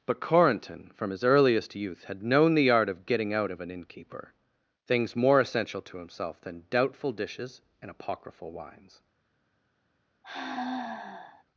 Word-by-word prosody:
But - - -3
Corentin, - - +2
from 105 - -6
his 95 +4 -10
earliest 125 -5 +4
youth, 100 -4 -9
had 100 +1 -12
known 150 +7 +5
the 145 -4 +5
art 115 -4 +4
of 95 -1 -9
getting 110 -4 -1
out 105 -3 -1
of 90 - -11
an 90 0 -10
innkeeper 90 -2 -16 0.5
things 120 -3 0
more 135 +3 +5
essential 110 -5 -2
to 90 - -16
himself 85 -1 -11
than 85 -3 -14
doubtful 130 +2 0
dishes 125 +1 -10 0.2
and - - -15
apocryphal - - -12
wines. - - -18
110 Hz, 140 wpm, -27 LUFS, 95-125 Hz, 0.5 s, known